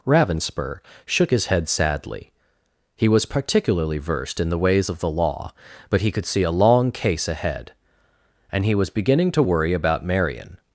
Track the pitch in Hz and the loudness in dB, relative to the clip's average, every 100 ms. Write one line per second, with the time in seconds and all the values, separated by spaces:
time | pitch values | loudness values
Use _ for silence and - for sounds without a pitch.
0 | - 156 113 80 - - 67 71 - - | 4 2 2 -2 -4 -8 -8 -10 -16 -20
1 | - - 175 123 - 92 78 - 78 73 | -6 -2 2 0 0 -2 0 0 0 -2
2 | - 53 - _ _ _ _ _ _ _ | -6 -12 -14 _ _ _ _ _ _ _
3 | 110 110 - 143 - 214 - 90 78 78 | 4 4 2 -4 0 0 2 0 0 -4
4 | 73 73 64 - 82 82 92 98 95 85 | -4 -4 -4 -4 -2 0 2 2 0 -4
5 | 85 80 82 - - _ - - - 95 | -4 0 -2 -2 -12 _ -20 -20 -2 0
6 | 104 101 - 101 87 85 107 123 123 - | 0 -2 -4 0 0 4 6 6 2 -2
7 | 110 80 - 78 85 67 - _ _ _ | -2 -2 -4 -4 -4 -6 -12 _ _ _
8 | _ _ _ _ _ 98 101 101 95 107 | _ _ _ _ _ -2 0 0 0 0
9 | 98 135 180 156 110 85 80 87 80 80 | 2 2 2 2 2 2 2 0 0 -2
10 | 90 95 82 60 - - _ | 0 0 0 -4 -16 -20 _